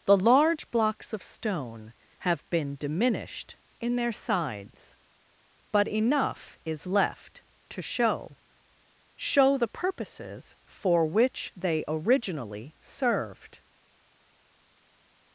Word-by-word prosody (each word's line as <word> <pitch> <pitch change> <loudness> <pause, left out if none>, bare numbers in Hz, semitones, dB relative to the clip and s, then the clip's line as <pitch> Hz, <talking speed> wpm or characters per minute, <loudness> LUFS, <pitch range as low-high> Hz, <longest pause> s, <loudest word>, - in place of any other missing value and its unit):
The 200 0 +8
large 280 - +5
blocks 220 -1 0
of 215 - -4
stone 120 - -5 0.3
have 175 -2 -1
been 145 -5 -1
diminished 165 - -2 0.2
in 240 +1 0
their 240 -1 0
sides, 105 - -3 0.8
but 205 0 +4
enough 240 +6 0
is 160 +1 -5
left 200 +1 -1 0.2
to - - -7
show - - 0 0.8
show 275 -1 +5
the 235 -3 +1
purposes 370 - -6
for 170 -4 +2
which 225 +11 +1
they 175 -4 -1
originally 155 - -1
served. 250 -4 -2
200 Hz, 100 wpm, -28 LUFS, 155-240 Hz, 0.8 s, The